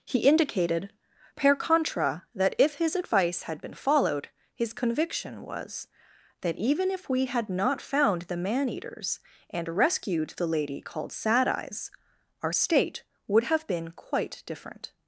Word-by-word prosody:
He 250 -1 +2
indicated 200 - +3 0.4
per 280 0 +6
contra, 320 - +1
that 190 0 +2
if 295 +1 +5
his 325 +3 +1
advice 190 - +2
had 160 -2 -7
been - - -10
followed, 275 - +2 0.3
his 235 -1 -2
conviction 270 +9 -2
was - - -7 0.5
that 170 -2 -2
even 295 - +1
if 375 -4 -6
we 260 0 +2
had 240 -4 -2
not 195 +9 0
found 215 -12 +2
the 175 0 -5
man 235 +10 0
eaters - - -5 0.3
and 170 -1 -4
rescued 170 - +1
the 175 - -1
lady 150 -3 -2
called 155 - -7
Sad 240 +4 +3
Eyes, - - -2 0.5
our - - -1
state - - +3 0.2
would 220 +3 +5
have 320 +3 0
been 165 -2 -3
quite - - -4
different. - - -10
225 Hz, 150 wpm, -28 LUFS, 175-285 Hz, 0.5 s, per